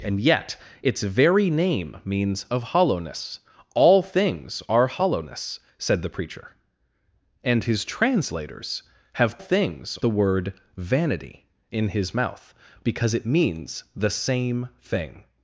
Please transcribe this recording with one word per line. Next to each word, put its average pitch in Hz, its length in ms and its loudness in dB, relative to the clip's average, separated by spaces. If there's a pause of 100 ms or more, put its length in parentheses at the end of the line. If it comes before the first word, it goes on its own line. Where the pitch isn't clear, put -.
And 101 160 -2
yet 120 380 0 (240)
its - 220 -2
very 160 480 4
name 151 520 -2
means 98 440 -2
of 120 260 -4
hollowness, 92 640 0 (360)
all 170 280 8
things 113 640 -2
are 120 200 6
hollowness," 90 720 -4 (180)
said 95 240 0
the 87 80 -4
preacher, - 460 -10 (880)
and 120 200 2
his 110 220 0
translators 85 1000 -2 (300)
have 113 260 0
things 101 600 -2
the 120 100 2
word 95 440 2 (220)
vanity 95 720 -2 (260)
in 110 160 0
his 95 260 -2
mouth, 117 400 -4 (300)
because 113 300 0
it 113 120 -2
means 113 580 -2 (120)
the 104 140 0
same 123 580 -2 (120)
thing. 85 440 -6 (180)